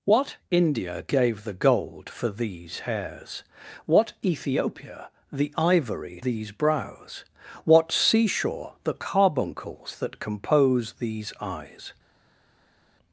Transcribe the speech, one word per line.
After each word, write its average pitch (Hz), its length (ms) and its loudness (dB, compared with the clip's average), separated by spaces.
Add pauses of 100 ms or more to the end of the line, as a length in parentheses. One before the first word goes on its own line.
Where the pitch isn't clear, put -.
What 240 320 4 (120)
India 117 600 0
gave 123 340 2
the 104 100 -6
gold 90 560 2
for - 200 -4
these 98 520 -6
hairs? 87 600 -8 (420)
What 196 280 2 (100)
Ethiopia 135 880 -4 (200)
the 143 260 -4
ivory 110 640 0
these 110 320 -4
brows? - 720 -4 (400)
What 160 300 6
seashore - 920 0
the 151 100 -2
carbuncles - 1040 0
that - 200 -6
compose 123 800 2
these 110 400 -6
eyes? 82 540 -8 (1200)